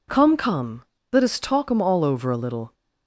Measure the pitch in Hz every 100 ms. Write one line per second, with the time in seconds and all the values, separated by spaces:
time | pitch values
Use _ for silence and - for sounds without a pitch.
0 | - - 302 311 254 160 120 113 _ _
1 | _ 262 254 - - 277 277 226 185 180
2 | 147 131 127 120 120 117 113 _ _ _